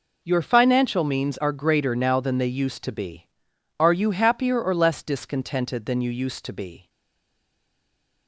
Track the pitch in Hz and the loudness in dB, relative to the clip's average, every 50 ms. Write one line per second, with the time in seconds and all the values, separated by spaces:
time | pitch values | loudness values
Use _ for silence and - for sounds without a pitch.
0 | _ _ _ _ _ 170 175 175 - - - 240 247 254 254 262 269 - - 190 | _ _ _ _ _ 0 0 0 2 4 4 6 6 6 6 4 2 2 0 0
1 | 156 147 139 135 139 143 135 - 151 147 143 135 143 160 156 151 139 131 120 120 | 0 0 0 0 0 -2 -2 -2 -2 -4 -4 0 0 2 2 2 2 0 0 0
2 | 127 127 127 131 127 135 127 127 127 123 127 135 135 135 - - - 131 107 110 | 2 2 0 0 0 0 0 0 0 -2 -2 -2 -4 -4 -4 -6 -8 -8 -6 -6
3 | 101 87 82 82 _ _ _ _ _ _ _ _ _ _ _ - 156 170 175 180 | -8 -8 -8 -14 _ _ _ _ _ _ _ _ _ _ _ 2 2 2 4 2
4 | 208 214 185 185 226 226 233 233 254 247 254 240 - 185 185 170 165 165 156 - | 0 -2 0 2 2 0 2 0 -2 0 0 0 0 -2 2 2 2 2 2 -2
5 | - - 143 131 - _ - 135 127 - - 135 127 - 131 120 107 135 123 123 | -6 -6 -6 -6 -4 _ -6 -6 -4 -2 -4 -4 -2 -2 -4 -6 -4 -4 -2 -2
6 | 123 123 120 123 131 131 123 - - - 101 98 98 90 85 87 _ _ _ _ | -2 -2 -2 -4 -4 -6 -6 -8 -12 -10 -8 -8 -10 -10 -12 -18 _ _ _ _
7 | _ _ _ _ _ _ _ _ _ _ _ _ _ _ _ _ _ _ _ _ | _ _ _ _ _ _ _ _ _ _ _ _ _ _ _ _ _ _ _ _
8 | _ _ _ _ _ | _ _ _ _ _